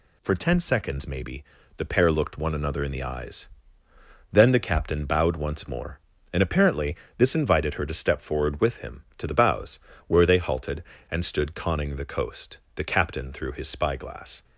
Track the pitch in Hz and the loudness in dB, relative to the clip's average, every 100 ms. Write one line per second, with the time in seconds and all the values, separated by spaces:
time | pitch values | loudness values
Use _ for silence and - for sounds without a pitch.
0 | _ _ - 95 - 175 - 117 - 69 | _ _ -2 0 2 2 2 0 -2 -6
1 | - 67 64 65 - _ _ - 73 - | -6 -6 -8 -10 -14 _ _ -10 -2 4
2 | 85 78 73 - 80 76 73 71 71 67 | 4 4 -2 -4 -4 -2 -4 -2 -4 -4
3 | 64 64 60 - - - _ _ _ - | -8 -8 -6 -6 -6 -18 _ _ _ -20
4 | - - _ 101 120 127 - 78 - 76 | -20 -20 _ 6 6 4 2 -2 0 -4
5 | 71 76 82 82 76 76 - 62 67 69 | 0 2 2 0 -4 -4 -6 -8 -8 -14
6 | _ _ _ 90 95 185 196 76 73 - | _ _ _ 0 2 4 2 2 -4 -4
7 | - - 120 165 143 82 73 - 73 76 | -14 4 4 4 4 2 2 -4 -2 0
8 | - 76 - 76 73 73 113 - 58 64 | 0 0 -2 0 0 2 0 0 -12 -14
9 | _ - - - 117 53 - - - - | _ -10 -2 2 2 2 -6 -8 -10 -20
10 | _ 85 87 90 - 65 71 73 - - | _ 4 6 4 2 -4 -4 -8 -10 -20
11 | _ 82 85 - 73 - 87 80 73 71 | _ 0 0 0 -4 -4 -4 -2 -4 -6
12 | 73 - - - - - _ - 90 98 | -6 -6 -6 -6 -10 -12 _ -8 -2 0
13 | - - 65 65 65 65 78 - 76 67 | 0 -4 -10 -8 -10 -2 -2 0 -2 -4
14 | - - - - _ | -10 -8 -8 -8 _